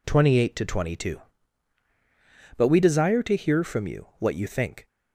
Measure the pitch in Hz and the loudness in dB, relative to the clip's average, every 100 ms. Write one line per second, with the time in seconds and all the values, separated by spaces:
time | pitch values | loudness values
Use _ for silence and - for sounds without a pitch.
0 | - 147 151 127 120 - 104 98 85 85 | 0 2 4 4 0 -4 -6 -4 -6 -6
1 | 95 - _ _ _ _ _ _ _ _ | -8 -8 _ _ _ _ _ _ _ _
2 | _ _ _ _ - - 123 170 180 151 | _ _ _ _ -20 -2 2 4 4 2
3 | 165 233 - 202 - 151 170 120 98 52 | 0 0 0 -2 0 -2 -2 -6 -8 -12
4 | - _ 110 78 101 - 120 - _ _ | -16 _ -4 -4 -6 -4 -6 -8 _ _
5 | _ | _